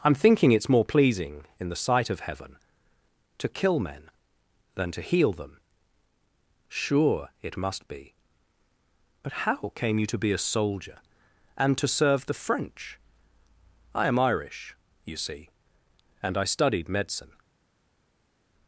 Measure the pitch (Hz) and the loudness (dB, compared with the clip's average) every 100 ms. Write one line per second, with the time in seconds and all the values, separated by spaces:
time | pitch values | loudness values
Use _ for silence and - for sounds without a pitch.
0 | 151 139 220 220 143 110 - 123 107 151 | 2 6 6 8 6 6 6 4 6 4
1 | 135 101 73 73 - _ 90 85 - 127 | 4 2 -6 -10 -18 _ -8 -6 0 0
2 | 120 95 - 78 - - _ _ _ _ | 0 -4 -6 -10 -14 -20 _ _ _ _
3 | _ _ _ - 117 - 190 165 85 71 | _ _ _ -8 -8 0 0 2 -2 -8
4 | 73 _ _ _ _ _ _ - 90 87 | -20 _ _ _ _ _ _ -6 -6 -6
5 | 82 180 135 82 71 - _ _ _ _ | -2 2 2 -2 -14 -18 _ _ _ _
6 | _ _ _ _ _ _ _ - - 143 | _ _ _ _ _ _ _ -10 0 2
7 | 156 85 69 _ - - 95 - _ 71 | 4 0 -4 _ -10 -4 -4 -6 _ -14
8 | 71 _ _ _ _ _ _ _ _ _ | -14 _ _ _ _ _ _ _ _ _
9 | _ _ 143 - - 185 101 - 117 107 | _ _ -10 -4 -4 -4 -6 -4 0 0
10 | 107 104 107 95 - 113 104 98 - - | 0 0 0 0 -2 -2 -2 -2 -10 -18
11 | _ _ _ _ _ - 135 131 143 - | _ _ _ _ _ -2 0 2 0 2
12 | 147 139 - - - 302 - - - - | 2 2 -2 -8 -2 -4 -4 -12 -18 -18
13 | _ _ _ _ _ _ _ _ _ 107 | _ _ _ _ _ _ _ _ _ -2
14 | 147 123 127 92 71 - - - _ _ | 0 2 2 0 -4 -14 -16 -20 _ _
15 | - 78 - 73 78 _ _ _ _ _ | -14 -10 -10 -12 -16 _ _ _ _ _
16 | _ _ 98 92 95 - 143 101 82 98 | _ _ -4 -2 -2 0 0 0 -4 -6
17 | 101 - - _ _ _ _ _ _ _ | -4 -10 -14 _ _ _ _ _ _ _
18 | _ _ _ _ _ _ | _ _ _ _ _ _